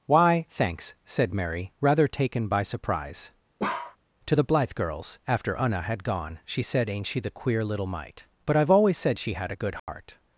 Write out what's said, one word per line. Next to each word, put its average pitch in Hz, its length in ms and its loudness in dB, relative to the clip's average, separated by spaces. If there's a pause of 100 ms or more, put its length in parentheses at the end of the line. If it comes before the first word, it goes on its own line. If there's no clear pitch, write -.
"Why, 170 440 6
thanks," - 460 -2 (100)
said 107 280 0
Mary, 90 460 -4
rather 147 280 4
taken 127 400 -2
by 101 160 2
surprise. - 680 -4 (960)
To 156 100 2
the 143 100 4
Blythe 143 300 0
girls, 80 540 -4
after 110 280 0
Una 107 260 0
had 107 220 -6
gone, 82 400 -4
she - 180 -4
said, 117 280 0
"Ain't 101 160 -4
she - 140 -2
the 101 100 -6
queer 113 340 -2
little 104 220 -2
mite? 82 380 -8 (200)
But 147 120 2
I've 151 140 4
always 196 280 6
said - 200 0
she 107 160 -4
had 92 180 -6
a 98 40 -8
good 98 220 -4
heart." - 400 -14 (220)